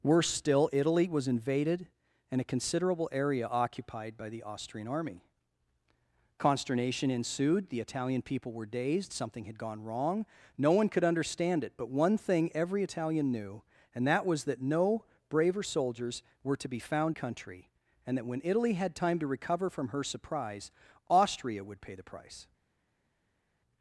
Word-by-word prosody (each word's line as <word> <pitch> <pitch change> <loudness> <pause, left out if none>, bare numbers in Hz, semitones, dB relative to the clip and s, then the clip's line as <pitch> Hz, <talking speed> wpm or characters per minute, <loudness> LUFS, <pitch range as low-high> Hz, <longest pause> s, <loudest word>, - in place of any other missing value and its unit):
Worse 160 +3 +6
still, 145 +1 +4
Italy 165 +5 +4
was 150 -6 -1
invaded 140 +8 +1 0.4
and 130 0 +1
a - - -5
considerable 170 +7 0
area 135 -3 0
occupied 115 -2 -3
by 110 0 -9
the 115 +1 -10
Austrian 105 +1 -10
army. 145 - -5 1.1
Consternation 130 -1 +2
ensued, 140 - +1
the 120 -5 -3
Italian 125 +1 -3
people 130 -2 -5
were 115 -1 -8
dazed. 135 - -2
Something 115 -3 -6
had 110 +1 -14
gone 110 -2 -8
wrong; 140 - -1 0.3
no 145 +4 +5
one 210 +4 +6
could 185 -2 +1
understand 170 0 +2
it. - - -8
But - - -6
one 160 +11 +4
thing 170 -5 +2
every 175 +6 0
Italian 160 -6 0
knew, 105 -2 -6 0.3
and 125 +2 0
that 160 +5 +4
was 160 -6 +1
that 140 - -2
no 180 +11 +2 0.2
braver 175 +7 +3
soldiers 120 - -2 0.2
were 140 0 -1
to 140 - -7
be 125 -4 -6
found 155 +8 0
country, 115 - -9 0.4
and 125 +1 -1
that 125 - -7
when 125 +2 -4
Italy 230 +6 +3
had 185 -4 -2
time 175 -1 +2
to 150 - -2
recover 175 +8 -1
from 150 -7 -5
her 140 0 -3
surprise 125 - -6 0.4
Austria 110 -6 +4
would 100 -1 -14
pay 100 -1 -13
the 95 - -16
price. - - -16
140 Hz, 160 wpm, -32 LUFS, 120-170 Hz, 1.1 s, Worse